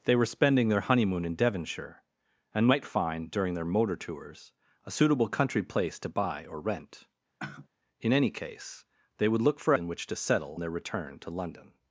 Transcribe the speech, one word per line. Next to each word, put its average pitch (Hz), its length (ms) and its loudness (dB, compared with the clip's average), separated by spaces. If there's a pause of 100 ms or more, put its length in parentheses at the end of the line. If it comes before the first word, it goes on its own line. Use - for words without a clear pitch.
They 123 100 6
were 120 100 6
spending 131 440 4
their 104 120 4
honeymoon 98 440 2
in 85 100 -2
Devonshire, 82 680 -2 (520)
and 110 100 4
might 135 200 4
find, 82 440 -2
during 95 240 -2
their 85 120 -2
motor 98 300 0
tours, 76 560 -14 (320)
a 101 80 -12
suitable 143 360 4
country 127 340 0
place 90 380 -2
to - 100 -6
buy 80 380 -4
or 78 160 -10
rent. 82 460 -8 (960)
In 117 100 0
any 135 180 2
case, - 540 -12 (320)
they 110 140 2
would 113 120 2
look 143 180 2
for 151 160 2
in 87 100 -2
which 85 220 -8
to 87 80 -6
settle 78 420 -2
their 85 120 -4
return 82 480 -6
to - 120 -12
London. 85 460 -10 (140)